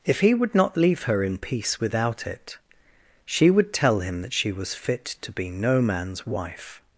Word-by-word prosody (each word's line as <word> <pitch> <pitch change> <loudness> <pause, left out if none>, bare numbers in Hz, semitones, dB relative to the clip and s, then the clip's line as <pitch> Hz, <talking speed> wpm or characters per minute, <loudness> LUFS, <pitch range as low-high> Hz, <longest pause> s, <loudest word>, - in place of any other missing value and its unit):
If - - +1
he 205 +4 +7
would 240 -2 0
not 190 -2 +3
leave 170 +1 +3
her 105 -6 0
in 95 -1 -3
peace 105 +3 -3
without 115 0 -2
it - - -10 0.7
she 160 - +6
would 205 +2 +4
tell 120 - +3
him 90 -1 -6
that 125 +8 -10
she 105 -3 0
was 95 0 -6
fit - - -4 0.2
to - - -9
be 90 -1 -6
no 125 +7 +1
man's 95 -4 -3
wife. - - -8
115 Hz, 200 wpm, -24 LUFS, -, 0.7 s, he